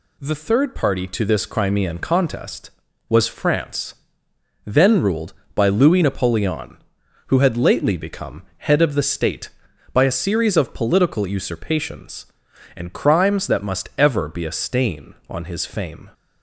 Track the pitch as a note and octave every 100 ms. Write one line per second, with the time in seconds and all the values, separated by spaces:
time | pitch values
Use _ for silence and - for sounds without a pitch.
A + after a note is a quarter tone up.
0 | _ _ C#3 D3+ - A#3 C#4 - G#2+ F#2
1 | F#2 - G#2 G#2+ - - G2 G2+ F#2 E2
2 | - F3 F3 - - - - _ _ _
3 | _ A2+ - - F3+ A2+ B1+ - - -
4 | _ _ _ _ _ _ - A2+ G3 G#3
5 | G#2 D#2+ E2 - _ - G2+ G2+ C#3+ F#3
6 | D3+ - B2 A2+ G2 D2 - - _ _
7 | _ _ _ C3 C3+ A#2 D3 A#3 C#3+ F2
8 | D#2 - C#2+ D2 - _ - D3 D#3+ C#3+
9 | - - A2+ D#2+ - _ _ _ - B2
10 | C3+ - - A3 A3+ E3+ C3+ - A#2 F#3
11 | F3+ - F#2+ G2 - E2+ - D#3 - -
12 | - - - _ _ _ - - F2 -
13 | D3 D#3+ F#3+ G3+ - G#2 G2+ F#2+ - -
14 | C#3+ A#2 D2+ E2+ D#2+ - - B2 B2 D2+
15 | F2 - - F2 E2 F2 - - F2 D2+
16 | - _ _ _